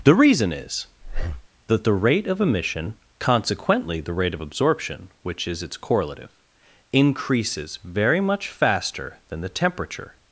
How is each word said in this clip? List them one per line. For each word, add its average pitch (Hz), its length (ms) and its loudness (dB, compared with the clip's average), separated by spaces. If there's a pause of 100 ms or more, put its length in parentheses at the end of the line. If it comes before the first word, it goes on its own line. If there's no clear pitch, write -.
The 147 120 8
reason 202 360 4
is, - 360 -8 (800)
that 110 160 2
the 107 120 4
rate 139 340 2
of 190 120 -2
emission 95 540 -2 (240)
consequently 117 800 0
the 82 140 -6
rate 90 220 0
of 85 80 -8
absorption, 127 680 -2 (140)
which - 240 -6
is 87 160 -6
its - 160 -12
correlative 85 500 -2 (640)
increases 127 920 0
very 104 380 0
much 196 280 -2
faster 87 680 -2 (120)
than 80 120 -8
the 90 80 -6
temperature. - 680 -4 (160)